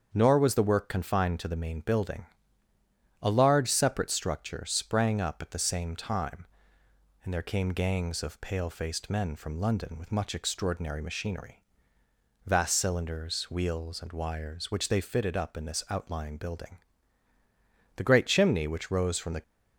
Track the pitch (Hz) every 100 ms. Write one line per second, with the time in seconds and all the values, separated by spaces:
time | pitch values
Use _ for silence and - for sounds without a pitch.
0 | _ 104 120 143 139 117 104 104 - 95
1 | - 98 90 87 85 82 82 80 - 113
2 | 95 - - _ _ _ _ _ _ _
3 | _ _ 107 110 135 143 123 - 135 -
4 | - - 92 76 - - - - - 110
5 | 113 107 87 - - 87 - 87 85 80
6 | - 107 78 87 90 _ _ _ _ _
7 | _ _ 92 87 - 101 92 90 92 95
8 | 85 85 76 - - 95 85 - 82 78
9 | - 104 92 76 78 78 104 107 92 82
10 | 87 104 101 85 - - 95 82 80 76
11 | 76 - 104 85 - - _ _ _ _
12 | _ _ _ _ 98 90 85 - 95 87
13 | 82 80 80 - - 87 90 82 82 82
14 | 82 80 80 80 78 82 - 101 - 101
15 | - 120 98 90 80 82 78 78 - 98
16 | - 82 76 76 87 82 - 85 _ _
17 | _ _ _ _ _ _ _ _ _ -
18 | 98 127 - - 196 92 76 80 - 92
19 | 90 85 85 80 - _ _